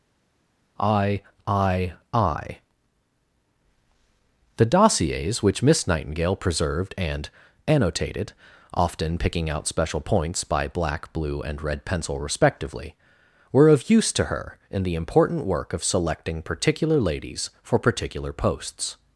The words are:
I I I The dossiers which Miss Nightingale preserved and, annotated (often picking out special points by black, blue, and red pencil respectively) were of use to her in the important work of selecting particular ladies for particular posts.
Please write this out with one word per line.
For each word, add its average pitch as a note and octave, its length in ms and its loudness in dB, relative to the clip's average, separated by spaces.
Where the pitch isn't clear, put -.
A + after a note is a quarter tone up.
I G2+ 440 2
I F#2 460 0
I G2+ 460 -2
The A2+ 100 6
dossiers G2+ 720 2
which G2 220 2
Miss D3 240 4
Nightingale E2+ 500 0
preserved E2 600 -2
and, D2+ 320 -4
annotated A#2+ 680 0
(often E2 420 0
picking E2 320 -2
out D2+ 180 -4
special D#2+ 340 -2
points E2+ 440 -2
by D2 240 -2
black, D2+ 460 -4
blue, D2 260 -4
and D2 220 -8
red D2+ 240 -6
pencil D#2 320 -4
respectively) - 760 -2
were D3 180 8
of D3+ 200 4
use A3 240 4
to F2 120 0
her - 340 -8
in G2 140 -2
the F2+ 140 -2
important D3+ 500 2
work E2+ 260 -2
of E2+ 100 -6
selecting D#2+ 600 -2
particular D#3 580 0
ladies C#2 480 -4
for - 160 0
particular C#2+ 540 -2
posts. - 640 -4